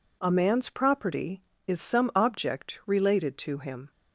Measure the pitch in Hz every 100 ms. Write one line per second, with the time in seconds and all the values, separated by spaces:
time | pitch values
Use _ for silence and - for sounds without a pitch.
0 | _ _ 180 180 185 247 - - 269 277
1 | 190 139 151 190 _ _ - 175 - 240
2 | 247 190 240 208 143 131 - - - 202
3 | 196 202 151 131 - 139 135 127 139 _
4 | _